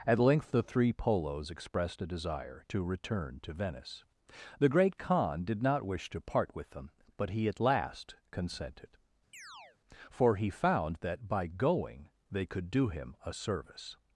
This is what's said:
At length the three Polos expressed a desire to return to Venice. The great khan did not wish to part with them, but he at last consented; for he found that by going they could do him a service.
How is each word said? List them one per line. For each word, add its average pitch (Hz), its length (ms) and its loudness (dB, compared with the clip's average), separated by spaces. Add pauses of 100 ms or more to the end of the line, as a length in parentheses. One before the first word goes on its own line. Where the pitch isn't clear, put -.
At 117 140 6
length 139 320 6
the 117 120 4
three 120 300 2
Polos 78 580 0
expressed 87 500 -4
a 92 60 -4
desire 78 640 -6
to 98 140 0
return 87 600 -4
to 82 100 -10
Venice. 80 500 -6 (560)
The 143 100 6
great 185 280 4
khan 90 460 0
did 107 180 -2
not 131 240 2
wish 95 240 -4
to 85 120 -6
part - 340 -2
with - 160 -10
them, 69 200 -12 (260)
but 101 140 -2
he 107 160 0
at 101 120 -2
last 113 560 0 (160)
consented; - 680 -6 (1120)
for 117 280 6
he 104 120 0
found 92 480 0
that 92 300 -6
by 95 200 0
going 87 600 -2 (220)
they 98 140 -2
could 87 260 -6
do 131 180 4
him 73 260 -8 (100)
a 85 80 -6
service. - 640 -6 (180)